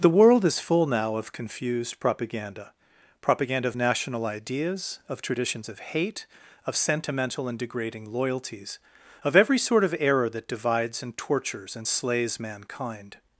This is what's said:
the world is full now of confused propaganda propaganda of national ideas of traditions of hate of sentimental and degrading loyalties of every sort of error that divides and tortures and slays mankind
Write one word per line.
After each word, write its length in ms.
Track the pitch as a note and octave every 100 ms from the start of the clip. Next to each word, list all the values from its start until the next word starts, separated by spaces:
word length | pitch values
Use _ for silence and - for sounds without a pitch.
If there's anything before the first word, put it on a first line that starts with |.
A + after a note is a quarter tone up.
the 80 | E3+
world 360 | F3 A3 B3
is 140 | F#3 -
full 280 | - E3+ D#3
now 280 | A#2 A2 A2
of 140 | A2
confused 680 | - A2+ - B2 A#2+ A#2 -
propaganda 720 | B2+ A2 A#2 A2+ G#2 G2+ G2+ _ _ _ _ _
propaganda 460 | - B2 B2 C3 B2
of 100 |
national 500 | A#2 B2 B2 - A#2+
ideas 760 | A2+ G#2+ A2 C3 E3 F#3+ - - -
of 120 | C3
traditions 460 | - B2 A#2+ A#2 A2
of 120 | G2+
hate 460 | - D#3+ G3 - - - - -
of 120 | - -
sentimental 720 | - D3+ D#3+ C3+ B2+ - B2+
and 100 | A#2
degrading 500 | A#2+ A#2+ A2+ A2+ G#2+
loyalties 680 | A#2 C3 C3 - G#2 G2 - _ _ - -
of 120 | D3 D#3+
every 220 | A3 C4
sort 260 | - A3+
of 120 | F#3+ E3
error 320 | C#3+ C3+ A#2
that 180 | A2+ -
divides 540 | A2+ A#2+ A#2 A#2 A2+
and 160 | B2 -
tortures 580 | - C#3 - A2 F#2+ A#2
and 120 | A2
slays 520 | - B2+ A#2+ A#2 -
mankind 760 | A2 G#2 G2+ - B2+ A2 G2+ - _